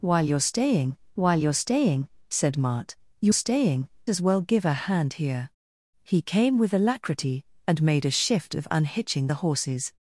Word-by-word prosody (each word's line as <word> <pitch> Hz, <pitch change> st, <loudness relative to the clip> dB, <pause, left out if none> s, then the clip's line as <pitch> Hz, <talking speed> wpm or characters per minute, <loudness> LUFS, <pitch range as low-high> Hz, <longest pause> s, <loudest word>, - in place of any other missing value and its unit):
"While 175 Hz, -4 st, +2 dB
you're 145 Hz, -1 st, +1 dB
staying 160 Hz, -, +1 dB, 0.2 s
while 180 Hz, -4 st, +3 dB
you're 150 Hz, -1 st, +1 dB
staying," 175 Hz, -, +1 dB, 0.2 s
said 145 Hz, -2 st, 0 dB
Mart, 125 Hz, -4 st, -3 dB, 0.2 s
"you 210 Hz, 0 st, +4 dB
staying 215 Hz, -, +1 dB, 0.2 s
as 200 Hz, -5 st, +1 dB
well 190 Hz, +2 st, +2 dB
give 210 Hz, +2 st, +1 dB
a 155 Hz, -, +2 dB
hand 155 Hz, -1 st, -1 dB
here." 135 Hz, -3 st, -4 dB, 0.5 s
He 180 Hz, -5 st, 0 dB
came 235 Hz, -, +2 dB
with 220 Hz, -3 st, +2 dB
alacrity, 160 Hz, -, -1 dB, 0.2 s
and 165 Hz, -3 st, +1 dB
made 150 Hz, -2 st, +3 dB
a -, -, +1 dB
shift 180 Hz, -, +1 dB
of 155 Hz, -2 st, -5 dB
unhitching 155 Hz, -2 st, -1 dB
the 145 Hz, 0 st, -3 dB
horses. 135 Hz, -5 st, -1 dB
160 Hz, 165 wpm, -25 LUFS, 140-205 Hz, 0.5 s, you